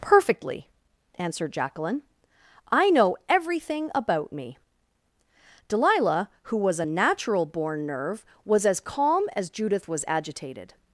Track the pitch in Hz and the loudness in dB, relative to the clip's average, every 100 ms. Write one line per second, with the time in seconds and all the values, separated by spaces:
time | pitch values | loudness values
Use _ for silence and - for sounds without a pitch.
0 | - 403 - 214 147 123 - _ _ _ | 8 6 6 -4 -4 -10 -14 _ _ _
1 | _ - 175 - 160 151 135 - 160 269 | _ -6 -6 -4 -6 -4 -6 -4 -4 -4
2 | _ _ _ _ _ - _ 269 392 311 | _ _ _ _ _ -20 _ 2 4 6
3 | 190 - - 359 330 339 - 302 311 - | 4 2 0 0 2 -6 -4 -6 -2 -2
4 | 220 165 - 147 123 131 _ _ _ _ | 0 -2 -2 -10 -12 -16 _ _ _ _
5 | _ _ _ _ - - _ 208 320 427 | _ _ _ _ -20 -20 _ 2 2 4
6 | 202 156 202 _ - 226 196 165 156 160 | 2 0 -4 _ -6 0 0 0 -2 0
7 | 247 381 - 196 156 165 156 151 147 135 | 0 0 0 0 -2 -4 -4 -4 -4 -4
8 | 143 220 _ _ 196 214 202 185 - - | -6 -8 _ _ 2 4 4 0 -4 0
9 | 285 349 403 - 180 - 220 196 - 160 | 2 2 0 -4 -8 -4 -2 -2 -2 -6
10 | - 160 156 - 139 117 92 _ _ | -2 -2 -4 -12 -14 -14 -18 _ _